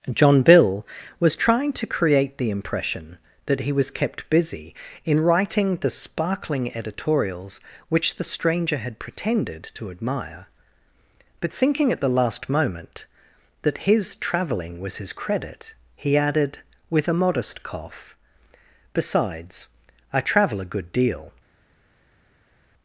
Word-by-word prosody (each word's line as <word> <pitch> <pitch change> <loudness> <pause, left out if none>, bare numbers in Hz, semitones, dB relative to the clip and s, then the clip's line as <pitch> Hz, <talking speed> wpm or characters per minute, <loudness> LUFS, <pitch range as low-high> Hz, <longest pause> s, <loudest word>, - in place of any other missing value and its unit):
John 140 +1 +7
Bill 125 - +8 0.3
was 165 -3 +4
trying 255 +5 +2
to 230 - -3
create 140 -8 +2
the 125 -3 0
impression 90 -4 -5 0.3
that 140 -1 0
he 135 +2 -2
was 135 -1 +1
kept - - -4
busy 165 +1 +2 0.3
in 155 -2 +3
writing 190 +4 +3
the - - -2
sparkling 155 -8 -3
editorials 100 - -3 0.3
which 165 0 +1
the - - -5
stranger 165 -2 0
had 120 -2 -8
pretended 230 - -4
to 435 - -9
admire, - - -6 0.9
but - - -2
thinking 280 0 +2
at - - -1
the 135 - 0
last 125 -1 0
moment 135 - -2 0.6
that 150 +6 -1
his 210 -2 +3
travelling 115 - -3
was 95 0 -6
his 100 -4 -8
credit, - - -6 0.2
he 145 0 +1
added, 145 -1 +1 0.3
with 155 0 +1
a 170 0 +2
modest 185 -1 -1
cough: - - -12 0.8
"Besides, 85 +2 -2 0.5
I - - +3
travel 100 - +2
a 90 -1 -10
good 90 -4 -6
deal." 125 0 -1
145 Hz, 130 wpm, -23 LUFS, 110-170 Hz, 0.9 s, Bill